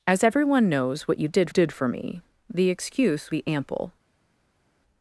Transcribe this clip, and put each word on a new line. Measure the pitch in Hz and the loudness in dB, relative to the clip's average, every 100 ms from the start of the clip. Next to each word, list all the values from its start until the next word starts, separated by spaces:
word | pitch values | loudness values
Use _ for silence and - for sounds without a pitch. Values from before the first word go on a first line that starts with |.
| - | 2
As | 190 | 2
everyone | 233 285 294 269 208 | 4 2 2 4 4
knows | 139 127 147 - | 2 0 -2 -2
what | - | -2
you | 151 | 0
did | 196 170 | 0 2
did | - 165 | 2 0
for | - 127 | 0 -4
me, | - - 180 _ _ _ | -4 -10 -12 _ _ _
the | 170 185 | -2 0
excuse | 180 - - 240 151 - | -2 -6 -2 0 0 -4
be | 156 - | -6 -2
ample. | 151 - - - _ _ _ _ _ _ _ _ _ _ _ | -4 -4 -8 -8 _ _ _ _ _ _ _ _ _ _ _